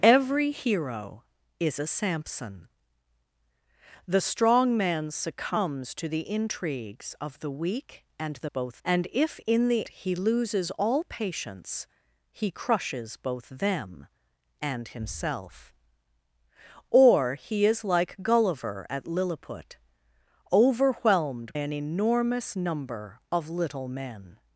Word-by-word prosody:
Every 270 +5 +7
hero 130 - -3 0.3
is 160 -5 0
a 145 - -2
Samson. 150 - -3 1.4
The 190 +2 +4
strong 240 +4 +5
man 170 -7 0
succumbs 150 -3 -3
to 165 - -5
the 160 +1 -3
intrigues 165 - -4
of 150 -2 -8
the 150 - -5
weak 175 - -5
and 155 -2 -5
the 150 +4 -6
both; 125 -4 -5
and 180 0 +2
if 305 +6 +1
in 230 +2 +4
the 235 -3 +1
he 185 -1 -4
loses 205 -2 +1
all 240 +12 +1
patience 170 - -5 0.4
he 210 -3 -3
crushes 135 - -2
both 125 -2 -6
them 130 - -3 0.5
and 130 -6 -3
himself. 105 -9 -6 1.2
Or 140 - +8
he 205 +4 -1
is 225 +1 +4
like 180 -1 0
Gulliver 185 - +2
at 140 -1 -5
Lilliput, 170 -1 -4 0.7
overwhelmed 210 - +4
an 145 0 -3
enormous 225 +12 0
number 130 - -5
of 170 -3 0
little 155 -6 -3
men. 120 - -9
170 Hz, 110 wpm, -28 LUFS, 130-220 Hz, 1.4 s, Or